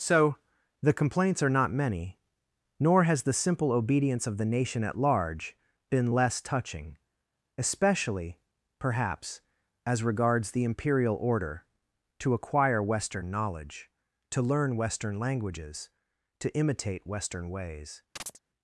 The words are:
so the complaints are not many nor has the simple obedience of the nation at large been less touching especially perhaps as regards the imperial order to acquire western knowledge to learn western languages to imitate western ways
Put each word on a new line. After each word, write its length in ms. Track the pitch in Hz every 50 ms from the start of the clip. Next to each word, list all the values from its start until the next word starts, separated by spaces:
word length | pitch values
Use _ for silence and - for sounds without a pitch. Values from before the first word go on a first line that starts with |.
so 360 | - - 175 160 151 151 139 _ _ _ _ _ _ _ _ _
the 120 | - 151 143
complaints 500 | - 151 139 - 180 185 190 180 - 156
are 60 | 135
not 220 | 135 135 131 90
many 460 | 95 135 143 127 101 85 85 92 - _ _ _ _ _ _ _ _ _ _ _ _ _
nor 240 | 139 160 180 185 175
has 180 | 165 165 135
the 120 | - 139 123
simple 380 | - - 185 170 - 156 139
obedience 540 | 120 120 113 110 139 143 139 139 127 117 -
of 140 | 123 104 98
the 60 | 110
nation 380 | 110 117 123 131 - - 123 110
at 140 | 101 -
large 580 | 104 135 143 131 104 87 80 80 78 - - - _ _ _ _ _ _ _
been 240 | 135 131 120 120
less 280 | 117 123 127 120 - -
touching 560 | - - 147 127 - - - 80 76 76 71 _ _ _ _ _ _ _ _ _ _ _ _
especially 800 | - 123 - - - 196 202 196 - - 123 101 92 85 85 85 _ _ _ _ _ _ _ _ _
perhaps 600 | - 131 117 127 120 95 80 - - - - - _ _ _ _ _ _ _ _ _
as 200 | 123 123 110 113
regards 480 | 117 110 110 117 120 120 117 110 -
the 100 | - 123
imperial 540 | 123 117 113 - - 151 139 131 123 113 104
order 480 | - - 120 117 107 87 76 76 87 _ _ _ _ _ _ _ _ _ _ _ _
to 140 | - 135 120
acquire 460 | 113 - - - 143 139 135 120 107
western 520 | 104 101 110 107 - - - 98 87 90
knowledge 580 | 95 107 110 104 85 78 76 73 - - - _ _ _ _ _ _ _ _ _
to 100 | - 135
learn 360 | 123 120 143 147 147 135 123
western 420 | 110 113 107 - - - 107 101 101
languages 680 | 117 127 135 127 107 98 85 80 78 76 76 - - - _ _ _ _ _ _ _ _ _ _
to 180 | - 190 -
imitate 480 | 151 151 151 131 - - 110 95 87 _
western 460 | 90 101 104 - - - 90 87 87
ways 520 | 92 98 92 85 80 76 76 - - - _ _ _ - - - _ - _ _ _ _